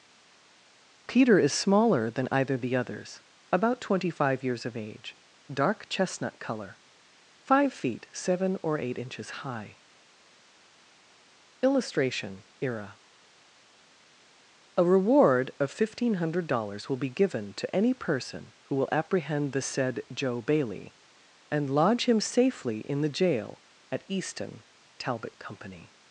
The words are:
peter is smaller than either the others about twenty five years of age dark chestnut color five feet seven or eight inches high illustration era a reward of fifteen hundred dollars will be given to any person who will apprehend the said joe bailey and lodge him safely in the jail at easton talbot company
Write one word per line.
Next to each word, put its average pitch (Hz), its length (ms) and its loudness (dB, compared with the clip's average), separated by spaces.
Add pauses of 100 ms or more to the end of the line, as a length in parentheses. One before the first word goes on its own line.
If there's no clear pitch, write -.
(1080)
peter 240 320 8
is 139 140 4
smaller 196 580 4
than 127 200 -2
either 135 260 2
the 123 180 -2
others - 460 -6 (320)
about 220 280 2
twenty 185 300 0
five 135 320 0
years 123 220 -4
of 120 120 -8
age 110 400 -12 (360)
dark 143 360 0
chestnut - 500 -4
color 107 400 -10 (640)
five 269 300 2
feet - 400 -6
seven 185 480 -2
or 156 160 -2
eight 123 220 -6
inches 120 320 -10
high 110 460 -10 (1900)
illustration 131 800 0 (180)
era 110 380 -6 (1800)
a 180 80 6
reward 185 760 6
of 139 120 0
fifteen 220 440 -2
hundred 170 320 -2
dollars 104 420 -4
will 135 80 -2
be 131 120 -4
given 120 460 -2
to - 200 -6
any 233 200 2
person - 580 -6 (120)
who 147 100 -6
will 135 180 0
apprehend 147 600 -2
the 135 100 -2
said 127 400 -2 (100)
joe 123 280 -4
bailey 110 520 -2 (580)
and 147 200 0
lodge 170 360 4
him 226 140 4
safely 160 600 0
in 143 200 -4
the 151 80 0
jail 135 540 -2 (280)
at - 180 -6
easton - 560 -8 (340)
talbot 117 400 -8
company 95 540 -16 (180)